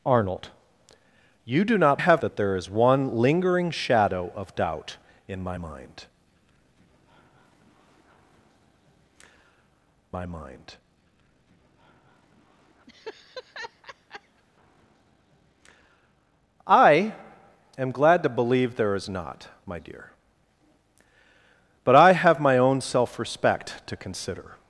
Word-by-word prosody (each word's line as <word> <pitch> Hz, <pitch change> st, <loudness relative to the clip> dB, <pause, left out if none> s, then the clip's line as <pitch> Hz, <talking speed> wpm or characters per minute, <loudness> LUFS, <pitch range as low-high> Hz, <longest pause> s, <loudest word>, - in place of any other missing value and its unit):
Arnold, 115 Hz, -9 st, -1 dB, 1.0 s
you 145 Hz, -, -1 dB
do 225 Hz, 0 st, 0 dB
not 145 Hz, -6 st, +2 dB
have 165 Hz, +1 st, +2 dB
that -, -, -7 dB
there 100 Hz, -2 st, -2 dB
is 95 Hz, 0 st, -9 dB
one 125 Hz, +4 st, +1 dB
lingering 175 Hz, +7 st, 0 dB
shadow 95 Hz, -, -1 dB
of -, -, -14 dB
doubt -, -, -7 dB, 0.3 s
in 95 Hz, -1 st, -12 dB
my 90 Hz, 0 st, -10 dB
mind 75 Hz, -8 st, -17 dB, 4.1 s
my 90 Hz, -1 st, -11 dB
mind?" 75 Hz, -7 st, -18 dB, 5.9 s
"I 195 Hz, +8 st, +5 dB, 0.7 s
am 130 Hz, 0 st, -5 dB
glad 160 Hz, +7 st, +3 dB
to 150 Hz, -, 0 dB
believe 125 Hz, 0 st, -2 dB
there 100 Hz, -5 st, -2 dB
is 100 Hz, -, -9 dB
not, 95 Hz, -4 st, -12 dB, 0.2 s
my -, -, -13 dB
dear; -, -, -21 dB, 1.7 s
but -, -, +4 dB
I 185 Hz, +2 st, +9 dB
have 170 Hz, -2 st, +3 dB
my 135 Hz, -3 st, +2 dB
own 130 Hz, +1 st, +2 dB
self 125 Hz, -3 st, -3 dB
respect -, -, -4 dB
to -, -, -12 dB
consider. -, -, -13 dB
125 Hz, 90 wpm, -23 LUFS, 95-150 Hz, 5.9 s, I